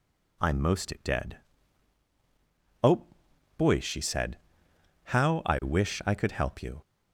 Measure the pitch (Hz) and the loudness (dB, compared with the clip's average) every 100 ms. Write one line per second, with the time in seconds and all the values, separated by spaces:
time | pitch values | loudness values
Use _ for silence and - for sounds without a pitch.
0 | _ _ _ _ 85 69 76 95 - - | _ _ _ _ 0 2 2 0 -2 -8
1 | - 65 - - _ _ _ _ _ _ | -4 -4 -4 -14 _ _ _ _ _ _
2 | _ _ _ _ _ _ _ _ 127 180 | _ _ _ _ _ _ _ _ 4 4
3 | - _ _ _ _ - 160 73 - - | -2 _ _ _ _ 0 2 2 0 -6
4 | - 67 60 - _ _ _ _ _ _ | -4 -4 -4 -8 _ _ _ _ _ _
5 | - 123 143 165 - 73 67 82 101 - | -2 0 2 0 0 0 2 0 0 -2
6 | - 101 110 - 69 - 64 69 _ _ | -2 0 -2 -2 -4 -4 -12 -12 _ _
7 | _ | _